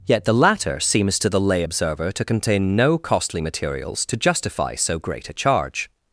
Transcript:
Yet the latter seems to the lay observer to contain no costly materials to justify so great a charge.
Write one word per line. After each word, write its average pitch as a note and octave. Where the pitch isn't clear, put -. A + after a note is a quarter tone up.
Yet A2
the A2+
latter C3+
seems G2
to G#2+
the F#2+
lay F#2+
observer E2
to -
contain G2+
no C#3
costly F#2+
materials C#2+
to A#2+
justify G2
so E2
great D2+
a -
charge. G2+